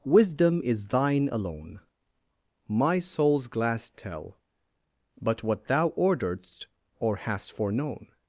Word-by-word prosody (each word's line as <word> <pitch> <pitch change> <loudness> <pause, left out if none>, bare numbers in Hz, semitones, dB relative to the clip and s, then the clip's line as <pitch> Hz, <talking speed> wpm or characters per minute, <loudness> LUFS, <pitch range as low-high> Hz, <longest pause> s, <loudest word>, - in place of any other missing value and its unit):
Wisdom 170 0 +5
is 115 -5 -1
thine 140 +4 +2
alone: 85 -8 -6 0.9
My 135 +12 +2
soul's 150 -7 +2
glass 115 0 -2
tell 85 -9 -12 0.8
But 115 0 -1
what 110 -1 -2
thou 160 +5 +3
orderedst 90 - -1 0.3
or 110 -3 0
hast 105 0 -4
foreknown. 115 +7 -3
115 Hz, 110 wpm, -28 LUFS, 105-145 Hz, 0.9 s, Wisdom